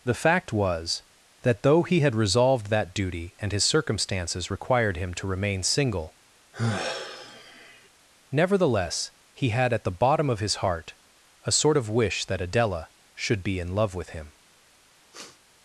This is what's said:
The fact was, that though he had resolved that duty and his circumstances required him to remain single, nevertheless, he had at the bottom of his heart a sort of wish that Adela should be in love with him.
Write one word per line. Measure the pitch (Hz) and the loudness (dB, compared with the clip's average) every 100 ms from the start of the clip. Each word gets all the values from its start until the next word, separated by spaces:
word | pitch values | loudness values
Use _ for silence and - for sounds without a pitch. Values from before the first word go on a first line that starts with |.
The | 123 | -2
fact | 113 160 180 - | 2 4 2 0
was, | 107 95 82 85 - - _ _ _ | 0 0 -2 -4 -8 -10 _ _ _
that | 123 117 | 0 2
though | 135 160 | 4 4
he | - 180 | 4 4
had | 143 | 4
resolved | 110 107 120 127 131 101 | 2 2 4 4 2 0
that | 107 87 | -2 0
duty | 95 95 87 85 - | -2 -4 -4 -10 -8
and | 104 | -4
his | 101 | 0
circumstances | - 156 - 107 - 95 85 92 87 | 2 2 0 -4 -2 -4 -4 -6 -6
required | 98 - 123 107 92 | -6 0 2 2 -2
him | 92 | -6
to | 90 95 | -6 -6
remain | 92 101 98 | -2 -2 -2
single, | - - 139 92 78 _ _ _ _ - 117 95 - - - - - - - - - - _ _ _ _ _ | -2 0 0 -2 -8 _ _ _ _ -4 -4 -2 -6 -8 -12 -16 -18 -20 -20 -20 -20 -20 _ _ _ _ _
nevertheless, | 135 180 202 170 110 85 - - _ _ | 0 2 4 4 2 0 -4 -8 _ _
he | - 127 | -4 0
had | 113 127 | 2 2
at | 113 | 0
the | - | -2
bottom | 90 123 151 147 | 0 2 2 0
of | 110 | -2
his | 104 - | -2 -2
heart | 104 85 - - _ _ _ _ | -2 -2 -8 -20 _ _ _ _
a | - | -4
sort | - 151 151 | 2 4 2
of | 110 | 2
wish | 117 104 - | 0 0 0
that | - 92 | -4 -4
Adela | 90 113 113 85 73 _ _ | 0 0 0 -2 -8 _ _
should | - - 110 | -10 -2 -2
be | 101 92 | -2 -4
in | 87 | -2
love | 95 107 | 0 0
with | 92 82 | -2 -10
him. | 82 73 _ _ _ _ _ _ _ _ - - - _ _ | -12 -14 _ _ _ _ _ _ _ _ -20 -20 -20 _ _